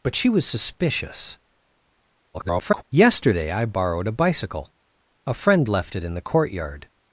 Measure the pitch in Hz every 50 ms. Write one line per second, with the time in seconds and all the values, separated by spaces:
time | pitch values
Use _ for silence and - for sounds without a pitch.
0 | _ 131 - - - 254 220 185 - - - 110 - - - _ 185 151 - -
1 | - - - - - - - _ _ _ _ _ _ _ _ _ _ _ _ _
2 | _ _ _ _ _ _ _ - - 90 87 90 - - 208 - - _ - 151
3 | 214 240 - - - 127 98 87 78 78 87 107 117 113 104 95 92 90 85 85
4 | 92 110 113 117 165 185 160 - - 90 - 78 73 - _ _ _ _ _ _
5 | _ _ _ _ _ 139 123 - - 202 202 175 139 107 101 92 87 - - 95
6 | 85 85 85 87 - - - 160 156 - 95 87 80 73 73 76 - _ _ _
7 | _ _